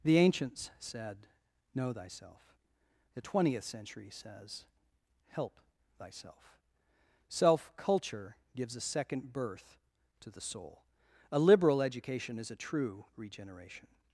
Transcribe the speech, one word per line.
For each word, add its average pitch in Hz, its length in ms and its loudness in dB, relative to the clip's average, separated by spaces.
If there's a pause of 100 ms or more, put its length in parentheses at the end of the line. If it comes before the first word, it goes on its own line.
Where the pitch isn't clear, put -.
The 160 140 6
ancients 170 600 4
said, 104 480 -12 (480)
"Know 127 180 -2
thyself"; 92 640 -16 (560)
the 123 80 -10
twentieth 156 420 0
century 104 460 -14
says, 104 560 -16 (640)
"Help - 320 -6 (380)
thyself." - 600 -18 (720)
Self - 480 4
culture 110 640 -2 (180)
gives 123 200 -6
a 117 60 -10
second 131 520 -6
birth 117 440 -8 (440)
to 113 80 -16
the - 120 -18
soul. - 420 -14 (480)
A 147 80 2
liberal 165 420 8
education 123 580 -4
is 110 100 -10
a 113 60 -12
true 107 500 -6 (100)
regeneration. 98 720 -16 (260)